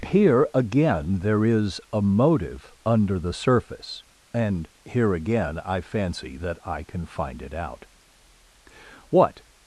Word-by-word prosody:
Here, 195 Hz, +1 st, +6 dB
again, 115 Hz, -, +2 dB
there 105 Hz, +2 st, +2 dB
is 105 Hz, -5 st, +1 dB
a 105 Hz, -, 0 dB
motive 120 Hz, +10 st, +2 dB
under 105 Hz, -4 st, +2 dB
the 85 Hz, 0 st, -5 dB
surface; 125 Hz, +3 st, -1 dB, 0.3 s
and, 100 Hz, -9 st, -1 dB, 0.2 s
here 115 Hz, -6 st, +1 dB
again, 85 Hz, -2 st, -2 dB
I 95 Hz, +1 st, -4 dB
fancy 85 Hz, -, -5 dB
that 85 Hz, -1 st, -6 dB
I 80 Hz, -3 st, -6 dB
can 85 Hz, -1 st, -9 dB
find -, -, -8 dB
it 70 Hz, +2 st, -14 dB
out. 85 Hz, -3 st, -9 dB, 1.2 s
What -, -, +4 dB
100 Hz, 130 wpm, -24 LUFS, 85-115 Hz, 1.2 s, Here